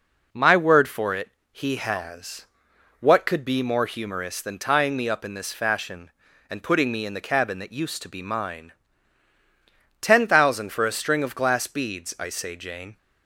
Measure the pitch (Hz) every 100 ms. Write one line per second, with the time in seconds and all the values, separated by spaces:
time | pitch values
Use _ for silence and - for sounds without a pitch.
0 | _ _ _ 120 147 180 160 151 135 -
1 | 104 95 - _ _ - 139 127 117 98
2 | 85 85 - - - _ _ _ _ _
3 | 127 185 - 185 127 131 123 120 113 117
4 | 107 95 90 - 107 101 - 143 143 135
5 | 120 107 104 98 92 - 110 107 - 90
6 | 85 _ _ _ _ 101 - 170 127 113
7 | 107 98 - 139 117 92 104 127 160 -
8 | 92 92 92 110 98 82 82 _ _ _
9 | _ _ _ _ _ _ _ _ _ _
10 | - 226 226 156 143 113 104 - 113 -
11 | - 151 135 127 131 123 - 143 120 92
12 | 85 - 90 - 92 87 90 87 95 110
13 | _ _